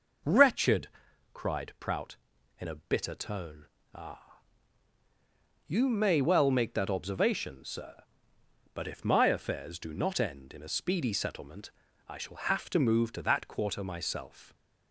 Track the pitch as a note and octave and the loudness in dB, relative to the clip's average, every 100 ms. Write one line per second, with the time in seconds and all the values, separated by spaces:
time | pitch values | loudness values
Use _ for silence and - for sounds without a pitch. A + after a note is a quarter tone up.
0 | _ _ C#3+ G#3 C#4 - - G2 - - | _ _ 2 8 8 6 2 2 0 -18
1 | _ _ _ - F#2+ D2 C2+ - - D#2+ | _ _ _ -6 -2 -2 -6 -8 -4 -4
2 | - - _ _ _ _ F2 D#2+ _ B2 | -4 -14 _ _ _ _ -8 -8 _ -2
3 | - D#2 - G#2 E2 D2+ D2+ _ _ E2 | -2 -8 -6 -6 -6 -12 -20 _ _ -14
4 | E2 - - - _ _ _ _ _ _ | -12 -14 -18 -20 _ _ _ _ _ _
5 | _ _ _ _ _ _ - F3+ C4 G#3+ | _ _ _ _ _ _ -4 0 2 2
6 | G#3 D#3+ C3+ F3+ C#3 C3 A#2 - G2 F#2+ | 4 4 4 4 4 4 2 0 0 0
7 | E2+ G2 A3 G#3 - C2+ - - C#2+ - | -2 0 0 0 -6 -10 -10 -10 -10 -16
8 | _ _ _ _ _ _ _ - F2 - | _ _ _ _ _ _ _ -8 -8 -4
9 | G#2+ E3+ A#3+ G#2 - D#2 C#2+ E2+ E2 D#2 | 2 4 4 2 -2 -6 -6 -8 -8 -2
10 | F3 F3+ G2+ C#2 C2+ D2 D#2 - - F#3 | -2 0 -2 -4 -14 -14 -6 -4 0 0
11 | B2+ G2 F2 - C#2+ E2+ - _ _ _ | 0 -2 -4 -6 -12 -12 -16 _ _ _
12 | - D2+ - - - G3 - E3+ B2 A2+ | -14 -12 -10 -8 -2 -2 0 2 4 4
13 | A#2 - F2 C#3 - - G#2 - F#2+ E2+ | 2 -2 0 0 0 -4 -2 -2 -4 -4
14 | - D2 C2+ - - _ _ _ _ | -6 -6 -8 -18 -20 _ _ _ _